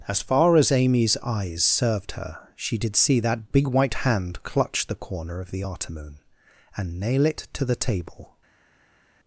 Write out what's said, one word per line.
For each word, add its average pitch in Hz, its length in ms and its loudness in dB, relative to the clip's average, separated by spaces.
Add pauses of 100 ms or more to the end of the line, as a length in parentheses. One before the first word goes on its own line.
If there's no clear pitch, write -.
As - 160 -2
far 165 320 4
as 147 160 6
Amy's 127 460 4
eyes 98 460 -4
served - 500 0
her - 420 -10
she - 220 -4
did 104 180 -2
see 131 240 4
that 113 320 -2
big 143 160 4
white 131 260 2 (120)
hand 95 380 0
clutch - 440 -2
the 104 80 -4
corner 85 460 -8
of 90 80 -10
the 95 140 -6
artemoon, 78 560 -10 (580)
and 87 240 -4
nail 131 260 2
it - 280 -2
to - 100 -4
the 123 120 0
table. - 600 -4 (920)